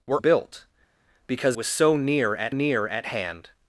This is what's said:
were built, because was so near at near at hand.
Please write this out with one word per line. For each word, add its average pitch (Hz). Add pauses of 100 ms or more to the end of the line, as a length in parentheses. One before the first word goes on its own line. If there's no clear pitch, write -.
were 135
built, - (640)
because 123
was 113
so 156
near 135
at 113
near 135
at 110
hand. 87 (180)